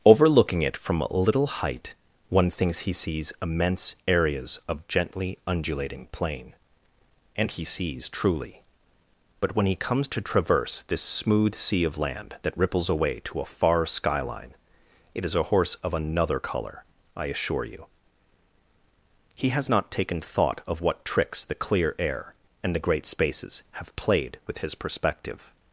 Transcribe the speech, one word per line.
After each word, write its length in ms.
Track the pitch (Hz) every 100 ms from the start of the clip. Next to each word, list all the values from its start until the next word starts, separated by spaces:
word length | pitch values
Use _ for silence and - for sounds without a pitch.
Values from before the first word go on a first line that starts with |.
Overlooking 600 | 107 110 156 139 - 87
it 120 | 71
from 260 | - - 85
a 160 | 64 -
little 280 | 92 -
height 480 | - - 78 64 - - _ _ _
one 200 | 95 90
thinks 300 | - 90 82
he 140 | -
sees 400 | 90 - 80 78 -
immense 560 | 85 82 87 92 - - -
areas 520 | 87 80 69 65 - -
of 200 | 78 -
gently 500 | 90 87 95 92 -
undulating 640 | - 87 78 71 67 65 64
plain; 440 | - 85 71 62 - _ _ _ _ _ _ _
and 160 | - 110
he 120 | -
sees 460 | 80 - 87 64 -
truly. 540 | - 101 80 65 - _ _ _ _ _ _ _ _
But 160 | 95
when 120 | 104 98
he 80 |
comes 320 | 92 - 127 139
to 140 | -
traverse 600 | - 104 87 73 60 - -
this 160 | 82
smooth 500 | - - 113 107 107
sea 300 | - - 95
of 160 | 80 71
land 340 | 73 58 52 -
that 180 | 78 -
ripples 320 | 92 92 85
away 320 | 80 76 60
to 160 | - 76
a 100 | 69
far 340 | - 82 85 80
skyline, 680 | - - 71 62 57 64 - _ _ _ _ _
it 100 | -
is 100 | 90
a 160 | 90 80
horse 240 | 101 85 -
of 100 | 87
another 460 | 82 78 82 80 69
color, 460 | - - 53 - _ _ _ -
I 100 | 73
assure 380 | 71 - 67
you. 220 | 58 - - _ _ _ _ _ _ _ _ _ _ _ _ _ _
He 140 | - 131
has 200 | 127 135
not 220 | 110 -
taken 300 | - 95 85
thought 400 | - - 76 -
of 160 | - 82
what 240 | 85 -
tricks 400 | - - 82 -
the 120 | - -
clear 400 | - 98 78 -
air 380 | 82 65 - _ _ _
and 100 | 95
the 120 | 85
great 200 | 87 78
spaces 600 | - - 78 - - - -
have 240 | - - -
played 420 | - 92 62 - -
with 120 | -
his 180 | 78 -
perspective. 760 | - - 80 - - - - _ _